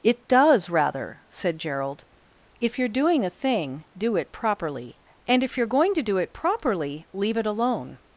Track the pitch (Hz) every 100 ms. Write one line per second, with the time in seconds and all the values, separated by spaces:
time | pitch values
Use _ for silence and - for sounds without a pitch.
0 | 220 240 - 254 302 247 170 170 143 135
1 | 92 - _ - 185 160 160 139 135 147
2 | - _ _ _ _ _ 233 - 254 247
3 | 311 320 185 - 262 233 143 135 - 180
4 | 226 196 135 - 226 202 160 135 120 -
5 | _ _ - 254 254 - 226 254 370 359
6 | 214 190 170 - 330 453 269 185 143 147
7 | - 196 214 226 214 208 247 233 131 127
8 | _